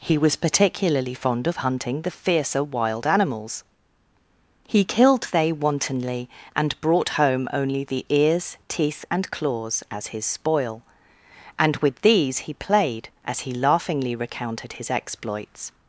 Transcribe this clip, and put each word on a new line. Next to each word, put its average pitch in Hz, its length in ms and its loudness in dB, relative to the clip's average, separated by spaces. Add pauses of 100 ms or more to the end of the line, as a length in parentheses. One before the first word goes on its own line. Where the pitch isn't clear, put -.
He 160 140 2
was 147 180 4
particularly 147 760 0
fond 123 320 -2
of - 120 -2
hunting 127 440 -2
the - 160 -6
fiercer 151 460 0
wild 117 420 -2
animals. 147 580 0 (1040)
He 202 160 4
killed 247 500 4
they 160 200 2
wantonly 135 800 -2 (260)
and 151 240 0
brought 165 400 2
home 131 320 2
only 139 320 0
the 135 240 -4
ears, 151 480 2 (140)
teeth 151 420 -2
and 185 180 -2
claws 113 600 -4
as - 220 -8
his 107 100 -6
spoil, 127 600 -2 (720)
and 156 200 2
with 139 220 2
these 160 500 2
he 147 40 -10
played 160 560 0 (160)
as 135 140 -4
he 131 120 -8
laughingly 135 640 0
recounted 117 580 -6
his - 160 -10
exploits. - 840 -6 (160)